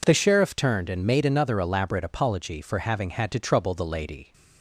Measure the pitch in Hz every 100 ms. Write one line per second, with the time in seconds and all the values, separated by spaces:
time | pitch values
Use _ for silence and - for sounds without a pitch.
0 | - 156 202 202 190 - 131 104 87 92
1 | 98 135 143 143 135 104 87 95 95 98
2 | 87 - 135 95 - 80 - 101 113 107
3 | 95 - 110 120 - 131 92 87 85 80
4 | 76 71 - _ _ _